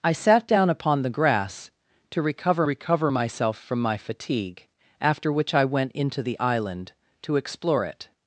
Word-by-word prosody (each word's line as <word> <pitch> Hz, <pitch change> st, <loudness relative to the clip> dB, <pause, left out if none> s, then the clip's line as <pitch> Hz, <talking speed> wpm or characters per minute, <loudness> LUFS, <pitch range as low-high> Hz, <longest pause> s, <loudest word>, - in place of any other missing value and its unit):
I 165 Hz, 0 st, +3 dB
sat 220 Hz, +7 st, +5 dB
down 195 Hz, -5 st, +5 dB
upon 150 Hz, -3 st, +1 dB
the 130 Hz, -, -2 dB
grass, 120 Hz, -, 0 dB, 0.4 s
to 170 Hz, -, -2 dB
recover 165 Hz, +2 st, +1 dB
recover 155 Hz, +1 st, +1 dB
myself 115 Hz, -3 st, -1 dB
from 125 Hz, -2 st, -4 dB
my 110 Hz, -2 st, 0 dB
fatigue, 105 Hz, -3 st, -6 dB, 0.3 s
after 150 Hz, +1 st, +1 dB
which 150 Hz, +2 st, -1 dB
I 140 Hz, -1 st, +6 dB
went 135 Hz, -1 st, -1 dB
into 140 Hz, -1 st, -3 dB
the 120 Hz, -2 st, -5 dB
island 105 Hz, -7 st, -2 dB, 0.3 s
to 150 Hz, -, -2 dB
explore 140 Hz, -, -1 dB
it. -, -, -12 dB
140 Hz, 165 wpm, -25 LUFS, 120-155 Hz, 0.4 s, I